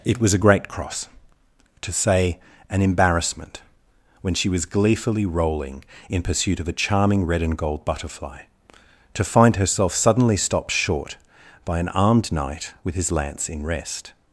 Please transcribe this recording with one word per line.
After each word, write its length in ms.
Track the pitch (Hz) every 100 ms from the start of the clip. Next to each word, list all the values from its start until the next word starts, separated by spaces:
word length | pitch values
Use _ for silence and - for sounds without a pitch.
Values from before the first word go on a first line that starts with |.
It 160 | - 104
was 140 | 110
a 60 | 98
great 320 | 104 98 -
cross, 400 | - - - - - - _ _ _ _ _
to 120 | -
say 460 | - 110 92 90 82 - - -
an 120 | 98
embarrassment, 800 | 98 92 92 85 - - 80 - - _ _ _ _ _
when 140 | 98
she 140 | 82 98
was 160 | 90
gleefully 640 | 80 101 107 110 - 107 101
rolling 580 | 82 80 78 67 67 - - -
in 140 | 90
pursuit 380 | 87 85 - 87
of 80 | 82
a 40 |
charming 520 | - - 101 101 101
red 180 | 82 85
and 160 | 80 80
gold 260 | 78 76
butterfly, 580 | - 76 78 - 71 - - _ - - _ _ _
to 100 | -
find 320 | 98 117 117 101
herself 360 | 95 - 92
suddenly 440 | - 117 110 123 98
stopped 340 | - 90 -
short 460 | - - 76 - - _ _ - -
by 140 | - 85
an 80 | 87
armed 420 | 95 101 117 -
knight 440 | 80 69 76 - -
with 100 | 92
his 160 | 85 82
lance 380 | 82 71 71 -
in 160 | 76
rest. 480 | 76 78 - - - _ _